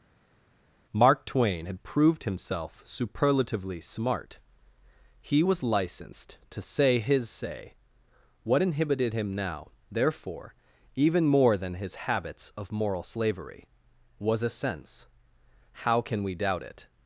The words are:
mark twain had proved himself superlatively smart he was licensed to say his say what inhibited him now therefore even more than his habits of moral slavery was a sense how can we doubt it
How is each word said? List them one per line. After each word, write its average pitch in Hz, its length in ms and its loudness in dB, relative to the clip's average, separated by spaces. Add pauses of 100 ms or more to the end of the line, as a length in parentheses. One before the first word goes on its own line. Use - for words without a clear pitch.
(920)
mark 123 340 6
twain 95 400 0
had 95 160 -8
proved 156 400 4
himself 90 600 -4
superlatively 117 960 0
smart 113 600 -6 (840)
he 147 220 2
was 185 200 2
licensed - 760 -4 (120)
to - 120 -8
say 127 380 2
his 120 300 2
say - 440 -6 (720)
what 131 180 4
inhibited 143 500 0
him 104 220 -2
now 90 380 -6 (180)
therefore 113 640 -4 (400)
even 160 320 4
more 131 300 6
than 90 180 -4
his 92 320 -8
habits 92 480 -6
of 101 160 -8
moral 104 320 -2
slavery 90 640 -4 (520)
was 110 260 0
a 117 60 0
sense - 580 -6 (640)
how 120 280 0
can 110 220 -4
we 95 120 -4
doubt 92 280 -2
it - 240 -16 (180)